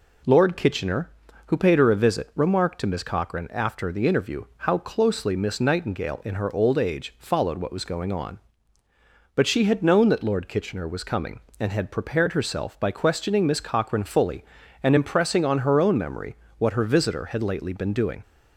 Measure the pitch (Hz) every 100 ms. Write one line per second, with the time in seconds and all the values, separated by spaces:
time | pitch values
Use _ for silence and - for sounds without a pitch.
0 | _ _ - 139 185 175 - - 95 104
1 | 175 - - - - 160 185 160 127 101
2 | 113 107 - - 156 190 180 - 101 87
3 | - 90 87 85 82 - 110 - 92 92
4 | 127 165 92 71 - _ - 175 - -
5 | 226 214 104 92 104 - 127 170 147 95
6 | 80 69 - 98 101 98 113 143 101 78
7 | - _ - 170 95 78 87 92 - 87
8 | 90 92 60 104 _ _ _ _ _ _
9 | _ _ _ - 135 233 208 214 165 190
10 | 226 131 107 98 85 107 - 92 82 90
11 | - 110 76 - _ - 104 104 95 -
12 | - 156 170 165 - 78 - - 101 -
13 | 160 160 - 208 160 139 - 113 107 113
14 | 101 160 98 64 - - - - 135 143
15 | 143 175 175 190 147 135 131 143 190 147
16 | 76 58 50 - - _ 110 107 107 151
17 | 117 82 - 113 107 95 92 92 98 104
18 | 104 60 - _ _